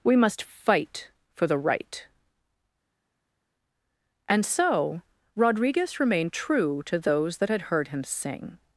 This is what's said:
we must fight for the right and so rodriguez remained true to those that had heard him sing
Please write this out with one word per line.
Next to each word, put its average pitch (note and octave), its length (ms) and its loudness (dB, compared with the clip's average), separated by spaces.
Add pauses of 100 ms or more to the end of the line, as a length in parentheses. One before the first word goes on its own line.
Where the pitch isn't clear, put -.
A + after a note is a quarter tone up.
we B3 120 6
must A#3 280 2
fight - 680 -2 (220)
for E3+ 140 0
the D3 100 2
right - 500 -4 (2250)
and G#3 160 2
so F3 580 0 (340)
rodriguez A#3 640 0
remained F3+ 320 0
true D3+ 540 -2
to F3 120 -4
those D#3 400 0
that G3+ 120 -2
had G#3+ 120 -2
heard D3+ 260 -2
him C#3 160 -6
sing - 540 -10 (180)